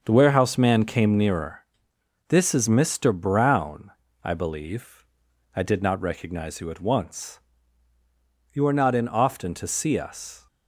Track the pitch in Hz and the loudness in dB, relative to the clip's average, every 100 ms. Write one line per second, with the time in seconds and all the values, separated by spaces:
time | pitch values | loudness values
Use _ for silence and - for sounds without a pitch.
0 | - 113 143 139 127 - 123 113 110 123 | 4 4 6 4 2 2 4 4 2 2
1 | 107 104 104 87 76 - _ _ _ _ | 2 2 0 -2 -6 -12 _ _ _ _
2 | _ _ _ 170 175 139 113 113 160 - | _ _ _ 0 2 0 2 2 2 0
3 | 131 92 98 101 135 120 76 78 101 _ | 0 0 0 2 4 2 -2 -12 -20 _
4 | _ _ - 85 85 78 76 113 - _ | _ _ -8 -4 -6 -6 -10 -12 -12 _
5 | _ _ _ _ _ - 92 101 98 92 | _ _ _ _ _ -8 -2 0 0 -2
6 | 90 82 80 87 80 - 82 80 95 127 | -4 -8 -10 -8 -8 -10 -12 -8 -2 -2
7 | 85 - - - _ _ _ _ _ _ | -4 -14 -18 -20 _ _ _ _ _ _
8 | _ _ _ _ _ 143 143 143 131 123 | _ _ _ _ _ -2 0 2 2 0
9 | 117 110 127 - 92 85 - - 160 104 | -2 0 0 0 -8 -8 -8 -6 -2 -4
10 | 71 - - - _ _ | -6 -14 -18 -20 _ _